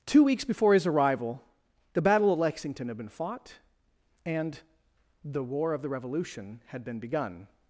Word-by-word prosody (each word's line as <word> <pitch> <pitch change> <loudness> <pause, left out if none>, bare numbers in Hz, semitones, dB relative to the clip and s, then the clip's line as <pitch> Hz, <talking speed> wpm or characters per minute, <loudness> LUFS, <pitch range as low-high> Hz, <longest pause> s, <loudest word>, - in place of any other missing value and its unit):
Two 295 +2 +9
weeks 275 -1 +2
before 225 -5 +4
his 190 -2 +5
arrival 135 -6 +2 0.5
the - - +1
battle 205 0 +6
of 175 - +1
Lexington 155 -5 -3
had 115 -2 -8
been 110 -2 -11
fought, - - -9 0.7
and 160 -2 -4 0.6
the 145 -1 -4
war 145 +6 -2
of 150 - -4
the 150 - -5
Revolution 130 - -7
had 125 -2 -11
been 120 -1 -8
begun. 110 - -5
150 Hz, 165 wpm, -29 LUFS, 125-175 Hz, 0.7 s, Two